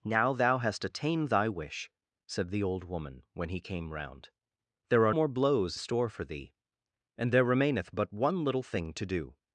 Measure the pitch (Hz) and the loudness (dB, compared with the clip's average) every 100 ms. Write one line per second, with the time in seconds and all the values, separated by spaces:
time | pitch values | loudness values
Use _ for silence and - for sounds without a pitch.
0 | 110 110 123 127 123 127 117 - 95 - | 2 2 2 4 4 4 0 -2 -6 -4
1 | 147 165 147 107 110 90 76 - - _ | -2 -2 2 2 2 -2 -8 -10 -12 _
2 | _ _ _ - 87 104 98 92 87 87 | _ _ _ -6 -2 -2 -2 -2 -6 -8
3 | 73 65 _ - 82 90 - 90 82 76 | -8 -12 _ -8 -6 -6 -6 -8 -6 -8
4 | 73 67 - _ _ _ _ _ _ 120 | -10 -12 -20 _ _ _ _ _ _ 4
5 | 110 156 156 123 135 135 90 - - 120 | 6 4 2 2 4 4 2 -4 -4 -2
6 | 120 - 76 76 67 _ _ _ _ _ | -2 -4 -8 -8 -12 _ _ _ _ _
7 | _ - 120 123 123 127 143 123 - - | _ -4 2 4 4 2 2 0 -4 -4
8 | 104 104 139 185 147 131 123 98 80 78 | -4 0 0 0 -2 -2 -4 -6 -6 -8
9 | 92 92 67 _ _ | -4 -4 -4 _ _